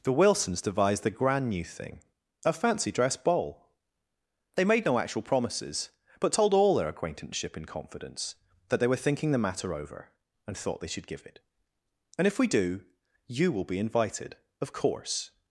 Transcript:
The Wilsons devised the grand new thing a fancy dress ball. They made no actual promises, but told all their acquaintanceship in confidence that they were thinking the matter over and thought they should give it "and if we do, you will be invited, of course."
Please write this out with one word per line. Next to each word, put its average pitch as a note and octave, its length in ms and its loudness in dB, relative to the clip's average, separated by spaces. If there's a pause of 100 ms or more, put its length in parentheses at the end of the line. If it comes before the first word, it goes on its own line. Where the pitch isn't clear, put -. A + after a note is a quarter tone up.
The C3+ 100 0
Wilsons F3 480 4
devised G2+ 420 2
the G#2+ 80 2
grand C3 380 0
new F2+ 140 -2
thing - 380 -12 (420)
a D#3+ 100 2
fancy - 380 0
dress B2+ 240 2
ball. C3 540 -2 (840)
They F#3 100 2
made A3 180 4
no C3 140 4
actual A2 240 -2
promises, - 720 -2 (280)
but F3+ 140 2
told G#3 200 4
all G3 220 6
their F2 120 2
acquaintanceship - 680 -6
in D#2+ 100 -8
confidence - 680 -10 (340)
that B2 100 2
they B2 80 4
were B2+ 80 4
thinking D3 360 0
the C#3 60 2
matter F#2+ 360 -2
over - 360 -10 (380)
and G2 100 -8
thought - 240 -4
they F2 60 -8
should - 180 -8
give - 200 -12
it - 140 -20 (760)
"and E3+ 80 2
if G3+ 140 2
we C4 80 4
do, F#2+ 360 2 (440)
you D3+ 240 0
will G2 120 -2
be F2+ 140 -2
invited, A2 600 -2 (220)
of - 140 -6
course." - 580 -2 (180)